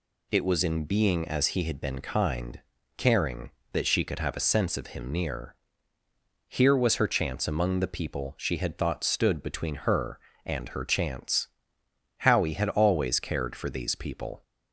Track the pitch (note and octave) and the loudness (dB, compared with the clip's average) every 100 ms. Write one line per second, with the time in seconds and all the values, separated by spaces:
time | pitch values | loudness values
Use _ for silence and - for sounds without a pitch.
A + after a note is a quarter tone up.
0 | _ _ _ G2+ E2 E2+ E2+ D#2+ D#2 G#2 | _ _ _ 0 2 2 2 0 0 2
1 | G#2 F2 D#2 D#2 - F#2+ D#2+ C#2+ C#2+ C2+ | 4 2 0 -2 0 0 -2 -2 -4 -6
2 | - A2 F#2 A#1+ A#1+ - _ _ _ - | -4 0 0 -2 -6 -10 _ _ _ -2
3 | B2+ A2+ D2 A#1 A#1+ _ _ - - F2+ | 2 4 2 -4 -10 _ _ -4 0 0
4 | E2 D2+ D2+ - - A2 F2+ - C#2+ - | -2 -2 -4 -2 0 2 0 -4 -8 -8
5 | B1 E2 E2 A#1+ A#1 _ _ _ _ _ | -4 -2 -2 -4 -10 _ _ _ _ _
6 | _ _ _ _ _ - B2+ C#3 A#2+ - | _ _ _ _ _ 4 6 6 4 4
7 | G#2+ - C#2+ C2 - D#2 F2+ F#2 F2+ - | 0 2 -2 -2 -2 2 2 2 0 -2
8 | D#2 - C#2 - - E2 F2 - E2+ D#2 | -4 -4 -6 -6 -4 -2 -2 0 -2 0
9 | - - A2 D#2+ - - E2 D2 - F2 | -4 2 2 2 -4 -4 -4 -2 0 2
10 | A1+ A1 - _ - C#2+ B1 C2+ C2+ - | 0 -10 -18 _ -6 -4 -4 -6 -2 0
11 | D#2+ C2 - - - _ _ _ _ _ | 0 -4 -4 -4 -4 _ _ _ _ _
12 | _ _ C3 A#2+ E2 D#2+ G2+ G#2+ G#2+ E2+ | _ _ 4 4 2 0 0 4 4 4
13 | B1+ - - C#2+ B1 - D2 C2 A#1 - | 0 -2 -2 -2 -2 -4 -6 -4 -6 -4
14 | D2 - A1+ G#1 _ _ _ | -6 -6 -8 -10 _ _ _